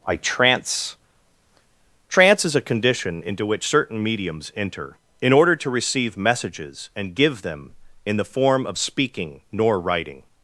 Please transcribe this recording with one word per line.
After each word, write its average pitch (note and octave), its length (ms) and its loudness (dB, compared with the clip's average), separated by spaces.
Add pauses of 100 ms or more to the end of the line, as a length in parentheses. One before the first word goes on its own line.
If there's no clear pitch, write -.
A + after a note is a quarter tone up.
I F#2 120 -2
TRANCE - 800 0 (1120)
Trance F#3+ 340 6
is D3+ 120 -2
a C3+ 60 4
condition A2 600 0
into G#2 240 -4
which G#2 220 -2
certain A2+ 380 0
mediums F#2 520 -4
enter F2 420 -6 (240)
in B2+ 120 4
order E3+ 220 6
to D3 160 -4
receive A#2+ 460 -4
messages G2+ 800 -2
and F#2+ 180 -6
give C3+ 280 2
them D2 320 -10 (300)
in G#2 120 -2
the G2+ 80 -2
form C3 420 0
of F#2 100 -8
speaking E2 680 -6 (100)
nor A2 260 0
writing. E2+ 460 -4 (180)